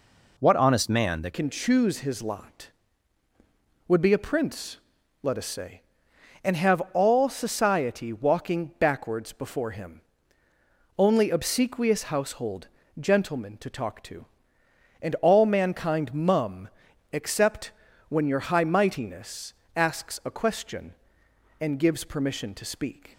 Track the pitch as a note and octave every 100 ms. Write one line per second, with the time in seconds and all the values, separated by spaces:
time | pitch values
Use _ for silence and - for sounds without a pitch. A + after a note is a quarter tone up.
0 | _ _ _ _ C#3+ - C3 A#2+ - A2+
1 | G#2 E2 F2 - D3 - - B3+ A3+ D3+
2 | C#3 A2+ A2 G2 - _ - _ _ _
3 | _ _ _ _ _ _ _ _ - F3+
4 | G3 G3+ - D4+ C#4+ - - - _ _
5 | _ _ C3+ A#2+ - - F#2+ F#2+ _ _
6 | _ _ - - F#3+ E3+ F#3+ F3+ F3+ F3
7 | G#3 B3 C4+ - A3+ - G#3+ F#3+ B2 -
8 | A#2 A2 C#3+ E3+ - E3+ E3 _ D#3 C3+
9 | - A2+ A2 - B2+ C#3+ A2+ G#2 F2 D#2+
10 | _ _ _ _ _ _ _ _ _ -
11 | G3 A3+ G#3 E3+ - - B3 - A#3 G#3
12 | - D3+ C3+ - A#2 F#2+ - _ _ -
13 | D3 G3+ F#3+ C#3 G2+ G#2+ B2+ - A#2+ -
14 | - F2 - _ _ _ _ _ _ _
15 | E3 D#3 E3 G3+ A3 G3+ F#3 F3 F3 D#3
16 | C#3 C#3+ E3+ F3+ A2 F#2 G2 _ _ _
17 | _ D3+ - - G#3 G#3 - _ _ _
18 | _ D#3 D3 C3+ - F3 D#3+ F#3 G3+ E3
19 | G#2+ F2 G#2+ - - _ _ E3 E3 -
20 | - - C3 - A3+ - - F#2+ E2 -
21 | _ _ _ _ _ _ D#3 C#3 E3 D3+
22 | - D3+ C#3 B2+ G#2+ G2 - - C3+ -
23 | -